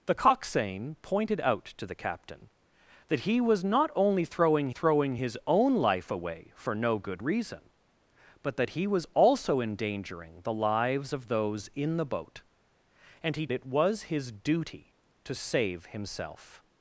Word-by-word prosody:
The -, -, +3 dB
coxswain 135 Hz, -, +2 dB
pointed 215 Hz, +2 st, 0 dB
out -, -, +1 dB
to -, -, -8 dB
the -, -, -10 dB
captain -, -, -8 dB, 0.6 s
that -, -, 0 dB
he 230 Hz, +4 st, +2 dB
was 225 Hz, -6 st, +4 dB
not 270 Hz, +11 st, +3 dB
only 195 Hz, -3 st, +4 dB
throwing 155 Hz, -6 st, +3 dB
throwing 145 Hz, -1 st, +2 dB
his 125 Hz, -1 st, -4 dB
own 245 Hz, +6 st, +5 dB
life 90 Hz, -, +2 dB
away 85 Hz, -2 st, -7 dB
for -, -, -4 dB
no 115 Hz, 0 st, +1 dB
good 95 Hz, +1 st, -8 dB
reason, 210 Hz, -, -3 dB, 0.7 s
but -, -, -4 dB
that -, -, 0 dB
he 175 Hz, +6 st, -2 dB
was 190 Hz, -6 st, 0 dB
also 235 Hz, -, +6 dB
endangering 100 Hz, -6 st, -6 dB
the 115 Hz, +5 st, -3 dB
lives 120 Hz, +6 st, 0 dB
of 130 Hz, -6 st, -6 dB
those 105 Hz, -2 st, -1 dB
in 150 Hz, +3 st, -2 dB
the 165 Hz, -, 0 dB
boat, 140 Hz, -, -8 dB, 0.8 s
and 160 Hz, -2 st, -1 dB
he 155 Hz, 0 st, -3 dB
it 125 Hz, +1 st, -3 dB
was 165 Hz, -, +1 dB
his 135 Hz, -5 st, -3 dB
duty 150 Hz, +10 st, -4 dB, 0.3 s
to -, -, -7 dB
save 90 Hz, -3 st, -1 dB
himself. 105 Hz, -3 st, -10 dB
140 Hz, 155 wpm, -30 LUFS, -, 0.8 s, also